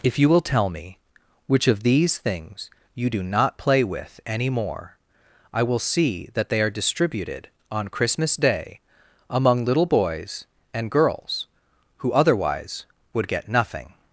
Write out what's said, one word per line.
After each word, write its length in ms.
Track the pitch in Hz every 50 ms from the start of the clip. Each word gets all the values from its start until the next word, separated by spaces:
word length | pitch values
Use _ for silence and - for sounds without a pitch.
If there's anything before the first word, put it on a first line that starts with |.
| -
If 140 | 131 -
you 120 | - 139 147
will 120 | 165 175
tell 280 | - - 131 120 101 95
me 280 | 85 80 80 90 95 _ _ _ _ _ _ _ _ _ _
which 220 | - 135 131 -
of 160 | 135 113 104 107
these 340 | 120 123 147 170 170 -
things 540 | - _ 117 95 80 80 87 95 - - - _ _ _ _ _
you 140 | 120 120 123
do 120 | 110 101
not 380 | 90 90 101 110 127 135 _
play 260 | - - 143 135 135 123
with 380 | 95 90 71 73 - - - _
any 240 | - 110 113 123 131
more, 460 | 131 120 107 90 76 78 82 90 _ _ _ _ _ _ _ _ _ _ _ _ -
I 80 | 113 120
will 160 | 120 123 117
see 500 | - - - 170 165 135 95 87 85 - _
that 120 | 110 107
they 140 | _ 117 110
are 80 | 107 107
distributed 800 | 104 110 - - - - 170 170 143 104 87 78 67 67 - - _ _ _ _
on 200 | 107 107 104 98
Christmas 480 | - - 120 113 - - 156 156 -
Day 420 | - 139 135 107 80 - - - _ _ _ _ _ _ _ _ _ _ _
among 360 | 120 127 131 135 123 123 117
little 220 | 120 127 151 175
boys 580 | 170 151 113 95 85 80 78 85 - - - - _ _ _ _ _ -
and 160 | 117 117 107
girls 580 | - 143 160 131 82 - - - - - - _ _ _ _ _ _ _ _ _ _
who 160 | _ - - -
otherwise 720 | 135 156 160 127 101 85 76 71 71 - - - - - _ _ _ _ _ _
would 140 | 113 104
get 220 | - 95 85 - -
nothing." 440 | 110 123 113 - - 69 65 69 - _ _ _